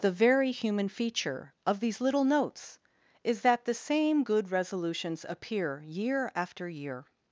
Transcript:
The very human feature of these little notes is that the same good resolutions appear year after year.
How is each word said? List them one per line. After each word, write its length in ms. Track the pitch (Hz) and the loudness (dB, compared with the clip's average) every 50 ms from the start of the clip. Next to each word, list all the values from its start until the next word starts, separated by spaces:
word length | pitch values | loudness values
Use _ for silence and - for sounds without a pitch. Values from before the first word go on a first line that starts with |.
The 100 | - 196 | 2 0
very 400 | 180 180 220 247 262 269 269 262 | 2 4 6 6 6 6 4 0
human 380 | 247 - - 220 208 208 196 190 | -2 -2 -2 0 0 0 -2 -2
feature 640 | - - 233 233 - - - 151 131 147 151 143 _ _ _ | -2 -4 -4 -2 -2 -4 -4 -4 -6 -6 -10 -14 _ _ _
of 160 | 185 202 202 | -2 0 0
these 220 | 233 233 202 - | 0 -2 -2 0
little 220 | 247 269 262 285 269 | 0 2 2 4 4
notes 560 | 269 294 294 240 139 _ - - - - _ _ _ _ _ _ _ _ _ _ | 4 4 4 2 0 _ -12 -18 -18 -20 _ _ _ _ _ _ _ _ _ _
is 180 | - 240 196 | -2 -2 2
that 240 | - 247 240 240 _ | 4 4 4 4 _
the 100 | 240 233 | -4 -6
same 500 | - - - 294 311 311 302 311 302 | -4 -2 0 0 2 4 4 4 2
good 300 | 262 - 214 214 208 180 | 2 2 2 0 2 0
resolutions 760 | 185 185 180 - 202 185 170 170 165 - - 175 165 160 - - | -2 -2 -2 -2 -4 -4 -2 -2 -4 -4 -4 -4 -6 -6 -6 -10
appear 540 | 165 _ - - 226 202 180 147 139 147 151 | -10 _ -8 -6 -4 -2 -2 -2 -4 -6 -10
year 460 | 156 156 185 214 247 269 277 262 - _ | -10 -6 -4 -2 -2 0 -2 -2 -2 _
after 320 | 165 180 - - - 180 175 | -4 -6 -6 -8 -12 -10 -10
year. 380 | 165 147 143 143 127 123 131 _ _ _ _ _ | -8 -8 -8 -8 -8 -10 -12 _ _ _ _ _